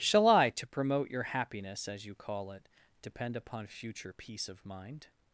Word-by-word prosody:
Shall 210 Hz, +1 st, +8 dB
I, 220 Hz, -, +10 dB
to -, -, -6 dB
promote 140 Hz, +2 st, 0 dB
your 125 Hz, -1 st, -2 dB
happiness, 110 Hz, -6 st, -4 dB
as 100 Hz, +1 st, -9 dB
you 100 Hz, -, -12 dB
call 100 Hz, -1 st, -7 dB
it, 95 Hz, -, -18 dB, 0.4 s
depend 120 Hz, 0 st, -7 dB
upon 115 Hz, -2 st, -9 dB
future 100 Hz, -3 st, -11 dB
peace 110 Hz, -3 st, -7 dB
of 95 Hz, 0 st, -16 dB
mind? 100 Hz, +10 st, -13 dB
115 Hz, 180 wpm, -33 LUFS, 100-130 Hz, 0.4 s, I